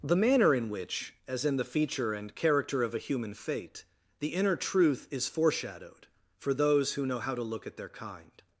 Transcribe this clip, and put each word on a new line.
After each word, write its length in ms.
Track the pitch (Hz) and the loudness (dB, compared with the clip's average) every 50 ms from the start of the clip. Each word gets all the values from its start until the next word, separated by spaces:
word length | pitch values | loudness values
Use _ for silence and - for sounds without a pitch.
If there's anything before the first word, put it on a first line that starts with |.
| - | 0
The 120 | 135 175 | 2 2
manner 400 | 180 208 247 269 262 214 165 139 | 2 4 4 4 6 6 4 4
in 140 | 123 117 107 | 2 0 -2
which, 440 | 104 95 92 - - - - - - _ _ | -4 -6 -6 -6 -8 -8 -8 -10 -16 _ _
as 180 | - 131 123 123 | -6 -6 -2 0
in 120 | 147 139 | 0 0
the 60 | 131 123 | 0 -2
feature 480 | - - 151 156 143 - - 123 110 | 0 0 0 0 0 -2 -2 -2 -2
and 220 | 104 104 104 104 _ | -2 -4 -6 -10 _
character 480 | - - 160 147 143 131 - 143 131 | 0 2 2 2 2 0 0 0 0
of 140 | 120 113 117 | 0 0 -2
a 40 | 110 | -6
human 360 | - - 139 123 117 107 104 | -2 -2 -2 -2 -2 -4 -8
fate, 500 | - - - 147 117 90 - _ - - _ _ _ _ _ _ _ | -8 -6 -4 -4 -4 -6 -10 _ -20 -20 _ _ _ _ _ _ _
the 140 | 147 143 151 | -6 -4 -2
inner 220 | 180 202 202 180 | 0 2 2 0
truth 520 | - - - - 190 180 156 135 127 - _ | 0 -2 0 4 6 6 6 4 2 -4 _
is 160 | 147 127 - | -6 -6 -6
foreshadowed 800 | - - 165 160 160 - - - 107 92 85 90 85 - _ - _ _ _ _ _ _ _ | -4 0 4 4 4 4 2 -6 -8 -10 -10 -14 -14 -16 _ -20 _ _ _ _ _ _ _
for 160 | - 143 135 | -2 -2 0
those 380 | 123 147 147 147 143 139 135 - | 2 4 4 4 4 4 2 -2
who 120 | 143 139 | -2 -2
know 140 | 131 127 120 | -2 -2 -2
how 160 | 113 135 131 | -2 -4 -2
to 80 | 120 117 | -2 -2
look 240 | 113 113 107 - | -4 -4 -6 -6
at 100 | 110 - | -10 -10
their 120 | - 101 90 | -10 -10 -10
kind. 520 | - - 113 107 95 85 82 71 _ - _ _ _ _ | -10 -12 -10 -10 -10 -12 -16 -20 _ -20 _ _ _ _